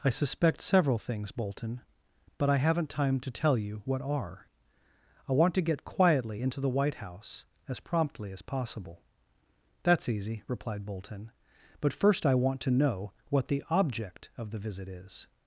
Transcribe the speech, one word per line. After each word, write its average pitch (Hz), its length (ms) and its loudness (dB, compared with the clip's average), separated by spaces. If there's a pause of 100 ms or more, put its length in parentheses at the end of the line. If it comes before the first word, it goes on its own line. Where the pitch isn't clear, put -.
"I 139 60 4
suspect - 540 2
several 143 340 4
things, 104 340 -6
Bolton, 113 520 -6 (560)
but 139 100 2
I 139 80 4
haven't 156 320 2
time 135 320 0
to 131 100 -4
tell 131 280 2
you 104 260 -4
what 131 160 -2
are. 131 460 -6 (800)
I 135 60 0
want 170 220 4
to 185 60 4
get 156 220 -2
quietly 123 580 2
into 131 200 -2
the 135 100 2
White 139 260 0
House - 480 -12 (240)
as 127 120 -4
promptly 143 520 -2
as 95 100 -12
possible." 101 600 -6 (800)
"That's 175 260 4
easy," 107 380 -4
replied 104 400 -6
Bolton, 101 460 -10 (480)
"but 147 140 0
first - 320 2
I 131 100 6
want 131 240 0
to 127 180 2
know 104 340 0 (180)
what 139 180 2
the 143 220 0
object 139 680 0
of 107 140 -6
the 110 80 -6
visit 98 280 -6
is." 92 380 -10 (200)